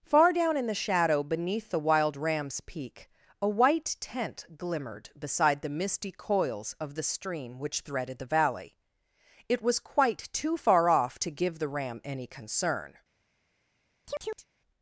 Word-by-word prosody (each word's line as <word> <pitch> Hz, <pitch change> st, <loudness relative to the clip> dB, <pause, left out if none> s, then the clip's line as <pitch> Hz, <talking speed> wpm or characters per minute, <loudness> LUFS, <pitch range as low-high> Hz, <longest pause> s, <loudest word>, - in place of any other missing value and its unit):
Far 330 Hz, +3 st, +7 dB
down 330 Hz, -3 st, +2 dB
in 255 Hz, -4 st, -1 dB
the 215 Hz, -, -1 dB
shadow 170 Hz, -7 st, +3 dB
beneath 175 Hz, +9 st, -3 dB
the -, -, 0 dB
wild 155 Hz, -1 st, +3 dB
ram's 150 Hz, -3 st, -2 dB
peak 145 Hz, -8 st, -12 dB, 0.3 s
a 200 Hz, -, 0 dB
white 260 Hz, +10 st, +3 dB
tent 220 Hz, -9 st, -7 dB
glimmered 145 Hz, -12 st, -6 dB
beside 145 Hz, 0 st, +2 dB
the 150 Hz, -1 st, -5 dB
misty 195 Hz, +2 st, -1 dB
coils 185 Hz, -, -2 dB
of 150 Hz, -2 st, -7 dB
the 155 Hz, -, -5 dB
stream 150 Hz, -10 st, -4 dB
which 145 Hz, +2 st, -3 dB
threaded 130 Hz, -3 st, -5 dB
the 130 Hz, -, -9 dB
valley. 155 Hz, +2 st, +1 dB, 0.7 s
It 245 Hz, 0 st, +2 dB
was 240 Hz, +1 st, +3 dB
quite 265 Hz, -2 st, +1 dB
too 315 Hz, +2 st, 0 dB
far 175 Hz, -, +5 dB
off 125 Hz, -6 st, +3 dB
to 175 Hz, -, 0 dB
give 165 Hz, +2 st, -2 dB
the 155 Hz, -2 st, -2 dB
ram 130 Hz, -5 st, -5 dB
any 135 Hz, -3 st, -7 dB
concern. 110 Hz, -2 st, -3 dB
160 Hz, 150 wpm, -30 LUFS, 145-210 Hz, 0.7 s, Far